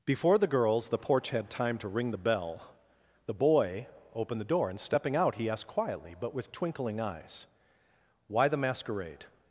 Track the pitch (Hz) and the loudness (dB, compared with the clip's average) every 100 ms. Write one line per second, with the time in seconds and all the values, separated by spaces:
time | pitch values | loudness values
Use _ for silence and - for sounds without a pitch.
0 | - 135 165 208 190 139 113 113 - 113 | 0 2 4 4 4 4 4 4 0 -2
1 | - 131 - 120 104 - 120 113 101 104 | 2 2 2 -4 -4 -2 -2 -2 -2 -2
2 | 123 104 98 107 82 82 - - _ _ | -2 0 0 0 -2 -8 -14 -20 _ _
3 | _ _ - 101 143 156 98 95 123 - | _ _ -8 2 4 6 4 -4 -10 -20
4 | - 117 110 110 104 170 104 95 - 147 | -12 -6 -4 -4 0 0 0 -4 0 0
5 | 143 143 170 113 110 110 - - 220 90 | 2 2 2 0 -2 -2 -4 -2 -2 -4
6 | 82 85 117 131 - - 170 156 120 107 | -8 -8 -6 -6 -8 -6 -6 -2 -4 -2
7 | 110 80 - - - _ _ _ _ _ | -4 -6 -10 -14 -14 _ _ _ _ _
8 | _ _ _ 107 139 147 131 127 - 104 | _ _ _ 2 2 2 0 -2 -4 -4
9 | 85 71 - _ _ | -6 -12 -18 _ _